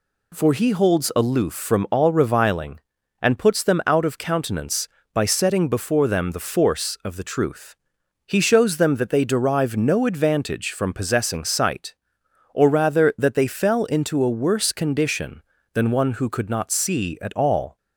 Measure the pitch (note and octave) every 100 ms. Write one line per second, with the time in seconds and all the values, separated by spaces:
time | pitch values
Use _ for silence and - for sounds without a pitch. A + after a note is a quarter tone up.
0 | _ _ _ - D#3 C#3 A#3+ F3+ F#3+ E3+
1 | - - A#2 C3 F2+ - - G#2+ G2 B2
2 | D#3+ D#3+ B2 A#2 A2+ E2+ D2 D2 _ _
3 | _ _ B2 B2 G#3+ G#3 - F3 - D#3+
4 | D#3+ - - E3 - F2+ D2 - - _
5 | _ A2+ G#2+ - F#3+ F#3+ D#3+ A#2+ - D3+
6 | C#3 G2+ F2 F2 - - C3 D#2 - -
7 | G2+ F2+ - - E2+ - - _ _ _
8 | _ _ _ G3+ - A3+ A3+ D#3 D#3+ C3
9 | B2 C#3+ C3+ B2+ C3 C#3 C3 A2+ A#2 G3+
10 | B3 E3 D3+ D3+ - C#2 - - F#2+ E2+
11 | F#2 A#2+ - E2 - - A2 C2 - _
12 | _ _ _ _ _ - C#3+ D3+ D#3 D3+
13 | D#3 - C#3 C3+ C3+ - G3 A#3 G#3+ D#3
14 | D3 D3+ B2+ A2+ C#3+ G#3+ - - D#3 C#3
15 | D3+ - D3+ - _ _ _ A2+ A2+ B2
16 | C3+ A#2 B2+ - G2+ A2+ - - - E3
17 | F2+ D#2+ G2 - C#3+ F#2 C2 _ _